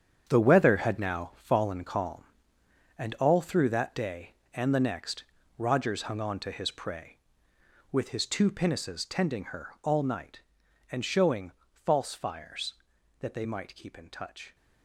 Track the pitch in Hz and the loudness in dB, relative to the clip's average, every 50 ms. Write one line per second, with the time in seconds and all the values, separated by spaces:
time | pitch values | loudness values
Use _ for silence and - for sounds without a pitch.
0 | _ _ _ _ _ _ 135 120 107 120 165 190 - 135 104 95 - 117 104 104 | _ _ _ _ _ _ 4 6 8 10 8 10 10 8 6 6 2 -2 -2 0
1 | 101 92 90 85 87 - - - - - 131 110 107 104 92 90 85 - - 104 | -2 -4 -4 -4 -6 -10 -14 -20 -2 0 2 2 2 0 -4 -6 -8 -4 -4 -4
2 | 92 82 - - - _ _ _ _ _ _ _ _ _ _ _ _ _ _ - | -4 -4 -8 -12 -20 _ _ _ _ _ _ _ _ _ _ _ _ _ _ -10
3 | 127 113 113 - 135 143 170 180 - - - 180 143 120 110 113 131 - _ - | -8 -8 -4 0 4 4 4 4 2 0 2 2 2 4 2 0 -2 -4 _ -6
4 | 117 98 87 85 87 - _ _ _ _ - 127 120 135 135 135 127 120 92 82 | -6 -6 -6 -10 -14 -18 _ _ _ _ -6 -2 0 2 2 2 2 0 -2 -6
5 | - - - - - _ _ _ _ _ _ - 113 117 135 139 120 120 104 92 | -8 -10 -10 -10 -12 _ _ _ _ _ _ -4 0 2 2 2 2 -2 -4 -4
6 | - - 107 107 107 107 101 98 - 98 92 - 95 - - - - - 87 82 | -6 -6 -6 -4 -4 -4 -6 -6 -8 -10 -8 -6 -8 -8 -8 -8 -8 -8 -8 -8
7 | 82 - - _ _ _ _ _ _ _ _ _ _ _ _ _ _ _ - 135 | -12 -18 -20 _ _ _ _ _ _ _ _ _ _ _ _ _ _ _ -2 -2
8 | 120 - - 113 - - - - 208 196 190 - 175 180 143 - - - 87 82 | -2 -2 -6 -6 -6 -6 0 2 2 2 2 0 -2 -2 -2 -2 -6 -10 -10 -10
9 | - _ - - 190 156 127 104 87 - - 85 76 - - _ - 151 151 151 | -10 _ -2 0 0 0 -2 -6 -8 -10 -12 -12 -12 -14 -18 _ -2 0 0 0
10 | 143 131 120 87 78 - - - _ _ _ _ _ _ _ _ _ _ - 127 | 0 0 -4 -4 -8 -14 -20 -20 _ _ _ _ _ _ _ _ _ _ -8 -6
11 | 113 - - 190 185 170 127 104 90 90 - _ _ _ _ _ _ - 151 139 | -6 -2 2 4 4 4 2 0 -6 -12 -18 _ _ _ _ _ _ 2 2 2
12 | 123 - - - - 104 82 82 78 - - - - - - _ _ _ _ _ | 2 -6 -10 -8 -8 -8 -8 -8 -16 -14 -10 -10 -10 -10 -10 _ _ _ _ _
13 | _ _ _ _ - 117 - 117 110 110 113 98 92 - - - - 95 - 87 | _ _ _ _ -10 -8 -6 -6 -6 -6 -6 -8 -10 -12 -18 -18 -18 -18 -16 -18
14 | 85 85 - - 95 - _ - - - _ _ _ _ _ _ | -20 -18 -12 -12 -12 -12 _ -18 -20 -20 _ _ _ _ _ _